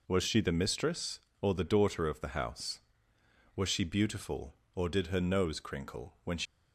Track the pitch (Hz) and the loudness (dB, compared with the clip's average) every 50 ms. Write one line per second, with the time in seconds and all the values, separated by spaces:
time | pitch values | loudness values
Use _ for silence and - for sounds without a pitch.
0 | _ - 95 92 - - - 113 98 92 85 82 92 98 - - - 151 175 - | _ 2 2 2 2 4 4 4 4 4 2 2 2 0 0 0 0 -2 -2 -2
1 | - - - - _ _ _ _ - 101 95 85 87 78 107 104 104 98 - - | -8 -8 -10 -12 _ _ _ _ 0 0 0 0 2 4 4 4 4 4 2 0
2 | 82 78 73 - - 73 - 76 62 58 - - - - - - _ _ _ _ | -2 -2 -2 -4 -8 -6 -4 -4 -4 -4 -6 -8 -10 -10 -10 -10 _ _ _ _
3 | _ _ _ _ _ _ _ _ _ _ _ - 98 87 - - 98 80 - 101 | _ _ _ _ _ _ _ _ _ _ _ -4 -2 -2 0 -2 -2 0 2 2
4 | 107 107 - 98 - - 73 65 71 71 - _ _ _ _ 95 90 85 82 98 | 2 2 0 -6 -6 -6 -6 -6 -6 -10 -16 _ _ _ _ -2 -2 0 0 0
5 | 90 87 95 92 90 90 95 98 95 80 78 - - - - 69 67 - - 58 | 0 2 0 0 2 2 2 2 2 2 -2 -6 -8 -8 -8 -8 -8 -8 -10 -12
6 | 58 - _ _ _ 87 87 82 - _ _ _ _ _ | -12 -12 _ _ _ -4 -4 -4 -4 _ _ _ _ _